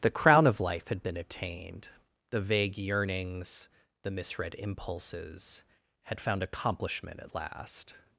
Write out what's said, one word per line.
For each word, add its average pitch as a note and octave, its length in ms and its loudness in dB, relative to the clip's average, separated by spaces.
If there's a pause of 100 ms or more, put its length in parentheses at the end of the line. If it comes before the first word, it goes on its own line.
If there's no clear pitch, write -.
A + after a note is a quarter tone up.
The - 80 4
crown D#3 380 10
of A2+ 120 6
life F2 280 0
had G2 160 -2
been F2 140 -2
attained, F2 720 -8 (420)
the A2+ 100 0
vague G2+ 340 2
yearnings, F#2+ 920 -2 (320)
the G2+ 80 -4
misread F#2 460 -4
impulses, F2 1080 -6 (400)
had - 160 -6
found G2 220 0
accomplishment - 800 -4
at - 160 -16
last. - 680 -8 (180)